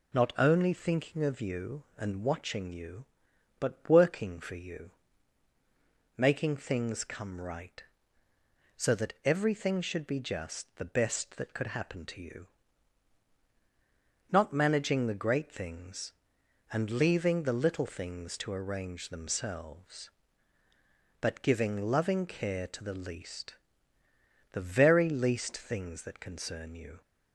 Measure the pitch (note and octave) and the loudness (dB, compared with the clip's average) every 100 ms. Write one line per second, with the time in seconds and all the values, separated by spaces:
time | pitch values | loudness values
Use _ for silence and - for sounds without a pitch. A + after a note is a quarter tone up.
0 | _ C3 A#2+ - C#3 E3+ F3+ F3 - E3 | _ 2 2 6 6 6 4 0 0 -2
1 | - D#3+ D3 - G2+ F2+ G2 C#3+ - - | -2 -2 -2 -2 -4 -4 -6 -10 -14 -6
2 | G#2 G2 A2+ D#3+ - A2 F#2 F2 E2 F#2 | -4 -2 -2 -2 -4 -6 -6 -8 -10 -12
3 | - _ _ _ _ _ C3+ - - D#3+ | -16 _ _ _ _ _ -6 -6 8 8
4 | F3 - G2 E2+ - F2 F2+ E2+ F#2+ _ | 8 0 -8 -8 -10 -10 -10 -12 -14 _
5 | _ _ _ _ _ _ _ _ _ _ | _ _ _ _ _ _ _ _ _ _
6 | _ - C3 C#3+ D#3 C#3+ - B2 A#2 G#2+ | _ 4 4 4 0 -2 -2 -2 0 -4
7 | - - G#2 F2 F2 E2+ F2+ - - _ | -8 -8 -8 -6 -8 -8 -12 -18 -20 _
8 | _ _ _ _ _ _ _ - - G#2+ | _ _ _ _ _ _ _ -2 2 2
9 | A2 - C3+ E3+ A3 G3+ F#3+ F#3+ E3+ E3+ | 0 -2 0 2 2 0 -2 -2 -2 -4
10 | C#3+ C#3 B2 E2+ E2 - - - F2 B2 | -2 -4 -2 -6 -6 -12 -14 -10 -2 2
11 | A2 - - - - - A2+ A#2 - F#2 | 2 0 -6 -8 -10 -6 -6 -6 -8 -10
12 | D#2 - E2+ - F2 _ _ _ _ _ | -12 -12 -12 -14 -18 _ _ _ _ _
13 | _ _ _ _ _ _ _ _ _ _ | _ _ _ _ _ _ _ _ _ _
14 | _ _ _ F#3 G#3+ C#3+ D3+ D3+ C#3 C3+ | _ _ _ 2 4 4 4 4 2 2
15 | A#2+ G2+ A2 C#3 D#3 - F2 E2+ F2+ F#2 | 2 0 2 2 0 -10 -8 -8 -12 -12
16 | - _ _ _ _ _ _ A2 G#2+ A#2 | -14 _ _ _ _ _ _ -4 -2 2
17 | D#3+ F3 F3 E3+ C#3 A#2+ D#3 - C3 - | 4 4 2 2 0 2 2 0 -6 -6
18 | F2+ F2 E2+ - - F#2+ F#2+ G2 F#2 F2 | -8 -8 -10 -8 -6 -4 -4 -4 -6 -8
19 | - E2+ D#2+ - A2 E2+ D#2+ E2 F#2 - | -10 -10 -6 -4 -4 -6 -10 -16 -18 -18
20 | - _ _ _ _ _ _ _ _ _ | -18 _ _ _ _ _ _ _ _ _
21 | _ _ A#2 - - A2+ A2 G#2 G#2 C#3 | _ _ -2 2 2 4 2 0 2 2
22 | E3+ F#3+ F3+ - G#2 F#2 F2+ - G#2 F#2+ | 2 0 -2 -4 -2 -2 -6 -8 -8 -8
23 | F#2 E2+ D#2 - - - _ _ _ _ | -8 -10 -12 -14 -14 -18 _ _ _ _
24 | _ _ _ _ _ G#2 F2+ F#2+ D3 E3+ | _ _ _ _ _ -8 -2 8 8 8
25 | E3+ C#3 B2 B2 - - - G#2 F2+ D#2+ | 4 2 2 2 -4 -10 -6 -6 -6 -10
26 | - - - E2+ - E2 D#2+ E2 D2+ E2 | -12 -14 -14 -10 -10 -8 -10 -12 -16 -18
27 | _ _ _ | _ _ _